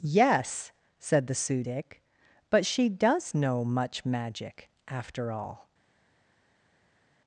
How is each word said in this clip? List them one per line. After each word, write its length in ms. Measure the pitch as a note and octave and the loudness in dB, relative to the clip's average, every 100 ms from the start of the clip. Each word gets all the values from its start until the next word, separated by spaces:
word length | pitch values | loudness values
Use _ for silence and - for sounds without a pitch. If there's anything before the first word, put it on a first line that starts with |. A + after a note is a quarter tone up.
"Yes," 680 | D3+ F3 C4 D#3 - - - _ _ _ | 2 4 6 4 0 -10 -14 _ _ _
said 280 | - D3+ C3 | 2 2 2
the 80 | |
Su 280 | C3 - C3 | -6 -2 -2
dic, 440 | A#2+ B2+ - - _ _ _ _ _ | -2 -6 -10 -20 _ _ _ _ _
"but 160 | G#3+ F#3+ | 2 2
she 220 | - B3 | 2 2
does 460 | F#3 A3 E4+ - | 4 2 2 0
know 300 | D3+ C#3 B2 | 0 2 0
much 400 | A#2+ B2 B2+ - | 0 0 -2 -4
magic, 640 | C3 B2 A#2 G#2+ G#2+ - - _ - | -4 -2 -4 -8 -12 -14 -20 _ -10
after 460 | C3 A#2 - A#2 | -10 -8 -6 -6
all. 360 | A2 G2 - _ _ _ _ _ _ _ _ _ _ _ _ _ _ _ _ | -6 -8 -12 _ _ _ _ _ _ _ _ _ _ _ _ _ _ _ _